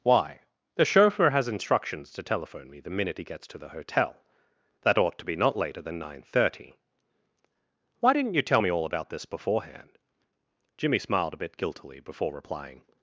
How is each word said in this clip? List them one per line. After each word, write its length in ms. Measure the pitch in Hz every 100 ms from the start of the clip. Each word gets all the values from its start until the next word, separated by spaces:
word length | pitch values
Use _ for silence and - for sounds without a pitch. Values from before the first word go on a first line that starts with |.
"Why, 380 | 123 123 73 - _ _ _
the 100 | -
chauffeur 440 | 156 196 208 202 160
has 180 | 139 123
instructions 640 | 107 - 123 - 78 71
to 100 | -
telephone 460 | - 104 78 73 67
me 100 | 71
the 100 | 82
minute 280 | 95 95 82
he 60 |
gets 220 | 85 80 -
to 100 | 76
the 120 | 73
hotel. 480 | 80 73 - 92 - _ _ _ _ _ _
That 160 | 113 104
ought 200 | 90 -
to 60 |
be 100 | 82
not 200 | 82 123
later 260 | 110 80 -
than 180 | 80 85
nine 240 | 76 69
thirty." 540 | - 127 104 - 65 - _ _ _ _ _ _ _ _ _ _ _ _
"Why 140 | 240
didn't 200 | 285 254
you 80 | 170
tell 200 | - 123
me 120 | 98
all 140 | 87
about 240 | 80 82 80
this 160 | 85
beforehand?" 760 | - 95 - 110 - - - _ _ _ _ _ _ _ _ -
Jimmy 220 | 151 113
smiled 340 | - 98 82
a 40 | 76
bit 200 | 85 -
guiltily 420 | 87 - 69 67
before 340 | - 76 82
replying. 500 | 71 - 78 69 65 _ _